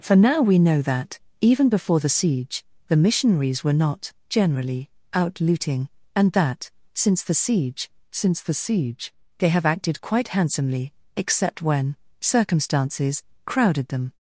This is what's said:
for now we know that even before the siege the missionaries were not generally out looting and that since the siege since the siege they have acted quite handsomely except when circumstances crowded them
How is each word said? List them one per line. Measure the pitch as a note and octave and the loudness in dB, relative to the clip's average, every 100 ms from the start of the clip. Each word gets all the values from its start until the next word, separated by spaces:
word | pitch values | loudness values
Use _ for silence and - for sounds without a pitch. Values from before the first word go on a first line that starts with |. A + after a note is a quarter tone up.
for | - | 6
now | F#3+ A3 D#4 | 6 6 4
we | A3+ F3+ | 4 4
know | E3+ D3+ | 4 2
that | C#3 B2+ - - - _ | 0 -4 -6 -14 -20 _
even | A3+ B3+ C4+ | 2 4 2
before | G#3 - D#3+ | 2 0 0
the | C#3+ | 0
siege | - F3 C3 B2 - _ - _ | 0 0 0 -4 -12 _ -20 _
the | |
missionaries | D#3 F#3 - B3+ E3+ C3+ C3 | 2 2 2 2 2 0 -2
were | D3+ D3 | -2 0
not | D#3 - - _ _ | 0 -4 -14 _ _
generally | A3+ F#3 C3+ B2+ B2+ C#3 - _ | -2 0 -2 -4 -8 -10 -20 _
out | F#3 F3+ - | -2 -2 -2
looting | E3 E3+ - C3 C3+ - - | -2 0 -2 -4 -6 -12 -8
and | G3+ G3 | 0 2
that | G3 D3 - - - - | 2 0 -4 -14 -20 -14
since | - G#3+ F#3 | -2 0 0
the | - | -2
siege | E3 - A3 B2+ - - - _ | -4 0 -2 -2 -6 -14 -16 _
since | - F#3+ E3+ | -4 -2 -2
the | - | -4
siege | D3+ - G#3+ B2 A#2+ - _ _ _ | -6 -2 -2 -2 -6 -16 _ _ _
they | F3+ | 0
have | E3+ | 0
acted | D#3 D#3+ - D#3 | 0 -2 -4 -6
quite | - A3+ A#3+ | -4 -4 -2
handsomely | G3 D#3+ - C3+ C3 C3 _ - - | -2 -2 -2 -2 -4 -6 _ -10 -8
except | F#3+ - G3 - | -4 -2 -2 -2
when | D#3+ C#3+ C3+ D3 - _ | -2 0 -2 -6 -16 _
circumstances | - A#3+ G#3+ D#3+ - D3 C3+ - C#3 C#3+ - - - | 0 0 2 0 0 -2 -2 -2 -4 -4 -10 -18 -6
crowded | C4 A3+ C#3+ C3 | 0 2 0 -4
them | C3 B2+ _ _ | -6 -6 _ _